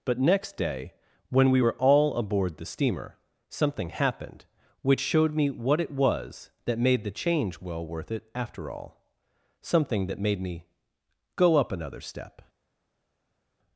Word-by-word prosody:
But 125 Hz, -2 st, 0 dB
next 185 Hz, +9 st, +2 dB
day, 65 Hz, 0 st, -4 dB, 0.4 s
when 130 Hz, 0 st, +5 dB
we 130 Hz, 0 st, +5 dB
were 115 Hz, -2 st, +3 dB
all 145 Hz, +3 st, +5 dB
aboard 100 Hz, -7 st, -1 dB
the -, -, -10 dB
steamer, -, -, -3 dB, 0.3 s
something 145 Hz, -, -2 dB
happened -, -, -3 dB, 0.4 s
which 135 Hz, 0 st, +3 dB
showed 155 Hz, +3 st, +2 dB
me 150 Hz, -2 st, +2 dB
what 140 Hz, +5 st, +1 dB
it 170 Hz, -, -3 dB
was 135 Hz, -2 st, -1 dB
that 120 Hz, -1 st, -1 dB
made 125 Hz, -1 st, +3 dB
the 105 Hz, -, -4 dB
change 115 Hz, -, -1 dB
well 85 Hz, -2 st, -6 dB
worth 80 Hz, +4 st, -8 dB
it 110 Hz, 0 st, -6 dB
after 125 Hz, -2 st, -6 dB
all, -, -, -13 dB, 0.5 s
something 130 Hz, -, +1 dB
that 95 Hz, -, -6 dB
made 100 Hz, -1 st, 0 dB
me" 90 Hz, -2 st, -7 dB, 0.7 s
go 175 Hz, -3 st, +5 dB
up 140 Hz, -5 st, +3 dB
another 80 Hz, -7 st, -7 dB
step." -, -, -12 dB
125 Hz, 155 wpm, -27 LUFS, 95-145 Hz, 0.7 s, when